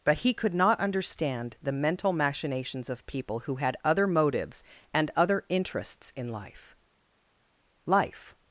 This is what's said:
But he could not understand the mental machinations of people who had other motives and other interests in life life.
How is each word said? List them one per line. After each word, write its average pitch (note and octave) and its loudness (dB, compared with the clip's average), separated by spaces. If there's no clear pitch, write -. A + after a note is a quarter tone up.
But D3+ 4
he B3 2
could G#3 0
not F#3 4
understand D3+ -2
the C#3 -2
mental D#3+ 0
machinations C#3 -2
of B2+ -8
people A#2+ -6
who C3+ -4
had C3 0
other E3+ 4
motives D3 0
and D#3 0
other F3+ 2
interests - -2
in A#2+ -6
life - -12
life. - 0